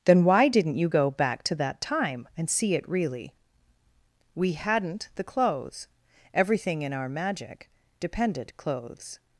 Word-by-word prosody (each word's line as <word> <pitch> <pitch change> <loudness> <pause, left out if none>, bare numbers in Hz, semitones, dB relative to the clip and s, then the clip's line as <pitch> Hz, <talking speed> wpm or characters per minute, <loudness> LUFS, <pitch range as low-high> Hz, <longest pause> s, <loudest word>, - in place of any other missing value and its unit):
"Then 180 -1 +9
why 190 +10 +8
didn't 215 - +3
you 170 - +1
go 150 -4 +3
back 135 -3 -1
to 175 - 0
that 140 -3 -3
time 135 - -2
and 165 -1 -4
see 205 -2 +3
it - - -3
really?" 155 -10 -3 1.0
"We 180 +2 0
hadn't 205 +2 -2
the 195 - -5
clothes. 255 +3 -2 0.5
Everything 190 -5 +1
in 140 -1 -4
our 130 -1 -4
magic 175 +7 -6 0.3
depended 210 +4 -3
clothes." 125 -6 -8
175 Hz, 145 wpm, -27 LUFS, 145-195 Hz, 1.0 s, Then